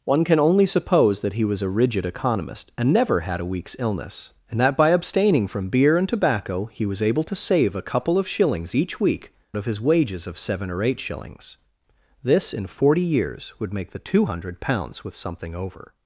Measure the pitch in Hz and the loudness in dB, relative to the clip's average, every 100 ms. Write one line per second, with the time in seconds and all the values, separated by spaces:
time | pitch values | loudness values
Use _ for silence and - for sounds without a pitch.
0 | - 143 170 156 151 190 196 - - 175 | 2 0 4 4 4 4 2 0 2 4
1 | 113 101 104 104 104 98 98 98 123 104 | 4 2 -2 0 0 0 -2 2 0 0
2 | 87 - 127 110 73 - - - 123 196 | -4 -4 -2 -2 -4 -12 -14 -2 2 2
3 | 247 92 85 87 87 92 - - 117 95 | 2 0 0 -4 -4 -4 -6 -4 -2 -2
4 | 80 - - _ _ 113 131 139 156 175 | -6 -14 -18 _ _ 0 2 4 4 4
5 | - 196 208 151 98 104 95 123 143 165 | 2 2 4 2 0 -4 -2 2 4 4
6 | 185 220 165 107 - 92 110 - 104 98 | 0 0 0 0 -2 -4 -6 -4 -4 0
7 | 107 135 160 196 - 180 107 92 - 123 | 0 0 -2 -4 0 2 2 0 -4 -2
8 | - 180 190 - 175 87 85 123 180 - | 0 0 -2 0 0 0 -2 -2 -2 0
9 | 190 - - _ _ 107 101 107 123 170 | 0 0 -8 _ _ -6 -4 -2 2 2
10 | 123 92 87 82 - 95 95 90 117 127 | 2 -4 -8 -6 -4 -2 -2 -2 -2 -2
11 | - - 52 - - - _ _ _ _ | -8 -10 -10 -16 -18 -20 _ _ _ _
12 | _ _ 123 175 - - 95 - 139 160 | _ _ 2 2 2 -6 -8 2 4 4
13 | 175 143 76 58 - - 104 101 90 - | 2 0 0 -6 -16 -8 -6 -6 -6 -10
14 | - 202 196 90 90 85 - 117 62 - | 0 2 2 -2 -6 -8 -4 -2 -4 -8
15 | 95 - 90 85 82 85 95 - - _ | -10 -8 -8 -8 -8 -6 -8 -10 -20 _